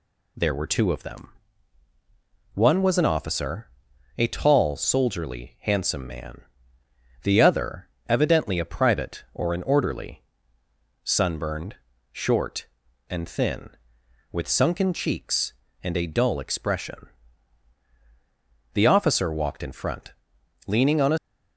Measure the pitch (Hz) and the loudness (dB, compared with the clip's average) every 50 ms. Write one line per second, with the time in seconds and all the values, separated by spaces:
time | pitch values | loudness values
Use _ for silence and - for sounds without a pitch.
0 | _ _ _ _ _ _ _ - 90 78 69 71 78 - - - 110 92 78 - | _ _ _ _ _ _ _ -2 0 0 0 -2 -4 -2 0 0 2 2 0 -2
1 | - - 53 50 - - - - _ _ _ _ _ _ _ _ _ _ _ _ | -6 -12 -12 -12 -18 -20 -20 -20 _ _ _ _ _ _ _ _ _ _ _ _
2 | _ _ _ _ _ _ _ _ _ _ - 95 107 127 165 190 190 190 175 180 | _ _ _ _ _ _ _ _ _ _ 0 4 4 4 4 4 2 2 2 2
3 | 165 104 80 78 - - - - 73 67 78 104 - _ - _ _ _ _ _ | 2 2 2 0 -2 -4 -6 -4 -4 -4 -4 -6 -8 _ -20 _ _ _ _ _
4 | - _ _ - 117 113 - - - 151 147 127 90 73 73 - - - - 135 | -20 _ _ -2 -2 -2 -2 0 2 4 6 6 4 2 0 -2 -2 0 2 2
5 | 131 120 - 87 80 67 62 62 60 65 _ _ - - 104 98 90 - - 71 | 2 0 0 -4 -6 -6 -6 -8 -10 -14 _ _ -2 -2 0 0 0 -4 -4 -6
6 | 65 62 62 60 62 60 60 - - _ _ _ _ _ _ _ _ _ _ _ | -8 -8 -10 -10 -12 -12 -14 -16 -20 _ _ _ _ _ _ _ _ _ _ _
7 | _ _ - - - 101 98 104 135 180 143 76 60 55 - 90 - _ _ _ | _ _ -20 -4 0 2 6 6 6 6 4 2 -4 -4 -8 -12 -16 _ _ _
8 | _ - 113 123 151 151 165 160 - - 92 85 82 - - - 131 123 104 73 | _ 0 2 2 4 4 2 2 2 0 -2 -2 -2 -4 -2 0 2 2 2 2
9 | 65 - - - - _ _ - - 85 85 87 - - 139 147 117 78 64 57 | -2 -8 -10 -18 -20 _ _ -4 -2 -2 -2 -2 0 2 2 2 2 0 -4 -4
10 | 52 - - - _ _ _ _ _ _ _ _ _ _ _ _ _ _ _ _ | -8 -10 -12 -16 _ _ _ _ _ _ _ _ _ _ _ _ _ _ _ _
11 | _ - - - 98 87 82 76 78 78 78 78 82 98 - - _ _ _ _ | _ -4 0 2 2 0 0 -2 -4 -4 -4 -4 -6 -10 -12 -16 _ _ _ _
12 | _ _ _ - - - 120 107 69 - _ - - _ _ _ _ _ _ _ | _ _ _ -6 0 2 2 2 2 -2 _ -12 -14 _ _ _ _ _ _ _
13 | _ _ 92 85 82 - - - 127 95 65 - - - - _ _ _ _ _ | _ _ -6 -6 -6 -6 -4 -2 -2 -2 -2 -6 -10 -18 -20 _ _ _ _ _
14 | _ _ _ _ _ _ - 85 82 - - - 127 160 175 - 190 190 175 - | _ _ _ _ _ _ -4 -4 -2 -2 0 2 2 0 2 0 -2 -2 -2 -2
15 | - 175 107 - _ - - - - - _ _ _ _ _ _ - 92 85 87 | -2 -2 -4 -4 _ -6 -4 -4 -4 -6 _ _ _ _ _ _ -6 -4 -2 -2
16 | 85 85 78 117 123 123 82 71 67 - - - - 107 95 87 - - - - | -2 -2 0 0 0 0 0 -4 -6 -6 -8 -4 -2 -2 -2 -2 -4 -12 -14 -16
17 | - - _ _ _ - _ _ _ _ _ _ _ _ _ _ _ _ _ _ | -18 -20 _ _ _ -20 _ _ _ _ _ _ _ _ _ _ _ _ _ _
18 | _ - - _ _ _ _ _ _ _ _ _ _ _ _ 104 104 120 165 202 | _ -20 -20 _ _ _ _ _ _ _ _ _ _ _ _ 4 4 6 4 4
19 | - 156 - - 95 82 78 78 76 71 - - 73 67 - - - 82 64 55 | 4 2 0 2 0 -2 0 -2 -2 -2 -2 -6 -8 -8 -8 -6 -6 -6 -6 -6
20 | _ - - _ _ _ _ _ _ _ _ _ - - 101 117 131 143 151 156 | _ -20 -20 _ _ _ _ _ _ _ _ _ -6 -2 2 2 4 4 4 2
21 | 139 139 156 165 _ _ _ _ _ _ _ | 2 2 2 0 _ _ _ _ _ _ _